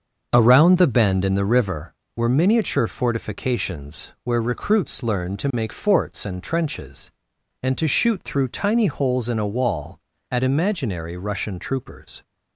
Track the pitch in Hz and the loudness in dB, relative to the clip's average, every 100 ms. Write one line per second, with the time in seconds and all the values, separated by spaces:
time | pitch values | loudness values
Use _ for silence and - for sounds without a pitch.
0 | _ _ _ 123 113 131 170 180 165 117 | _ _ _ 4 6 8 6 6 4 4
1 | 104 95 95 98 98 123 98 80 85 _ | 2 2 2 2 2 2 0 -6 -8 _
2 | _ - 117 131 180 233 - 147 113 - | _ -2 0 2 4 2 0 -2 -2 0
3 | 120 110 - 101 131 120 - 80 71 - | -2 -2 -6 -6 -2 -2 -2 -6 -8 -10
4 | - _ - 120 117 117 - 214 - - | -12 _ -2 -2 0 -4 2 0 2 -4
5 | 117 98 87 98 139 120 110 - 104 104 | -2 0 -2 -2 -2 -2 -4 -4 2 2
6 | 82 - 104 90 - 170 160 - 67 - | 0 -6 -6 -6 -4 -2 -2 -6 -10 -12
7 | - _ _ _ _ _ 131 131 156 - | -12 _ _ _ _ _ -4 0 0 2
8 | 240 208 - 139 131 - 202 233 208 - | 0 -2 -2 -2 -2 -2 0 2 0 0
9 | 135 127 120 110 104 110 123 80 76 - | 0 0 0 -2 -2 0 -2 -2 -8 -16
10 | _ _ _ 123 131 139 190 202 120 90 | _ _ _ -2 0 0 0 -2 -4 -4
11 | 82 90 98 101 - 90 - 135 - 67 | -6 -6 -4 -4 -4 -6 -4 -4 -4 -16
12 | - - _ _ _ | -16 -20 _ _ _